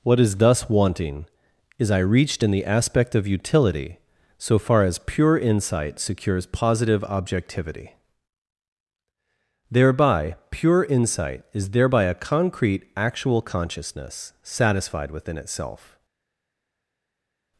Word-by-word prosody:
What 120 Hz, 0 st, +4 dB
is 110 Hz, -6 st, +3 dB
thus 115 Hz, +3 st, +4 dB
wanting 90 Hz, -8 st, 0 dB, 0.5 s
is 110 Hz, -3 st, 0 dB
i 95 Hz, -, +3 dB
reached 120 Hz, +8 st, +2 dB
in 110 Hz, -3 st, +3 dB
the 95 Hz, -1 st, -1 dB
aspect 120 Hz, +3 st, +1 dB
of 105 Hz, -3 st, +1 dB
utility 95 Hz, -, 0 dB, 0.4 s
so 110 Hz, -, +1 dB
far 105 Hz, +1 st, +3 dB
as 90 Hz, 0 st, -2 dB
pure 155 Hz, -, +2 dB
insight 100 Hz, -, -2 dB
secures 90 Hz, -2 st, -3 dB
positive 110 Hz, +1 st, 0 dB
objectivity 95 Hz, -3 st, -7 dB, 1.7 s
thereby; 130 Hz, -, +3 dB, 0.2 s
pure 175 Hz, +3 st, +3 dB
insight 115 Hz, -, -1 dB
is 100 Hz, -2 st, -5 dB
thereby 125 Hz, -2 st, +3 dB
a 90 Hz, -, -1 dB
concrete 145 Hz, -, -1 dB
actual 115 Hz, +2 st, -1 dB
consciousness 85 Hz, -5 st, -8 dB
satisfied 95 Hz, -3 st, -2 dB
within -, -, -10 dB
itself. -, -, -10 dB
110 Hz, 110 wpm, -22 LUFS, 95-125 Hz, 1.7 s, What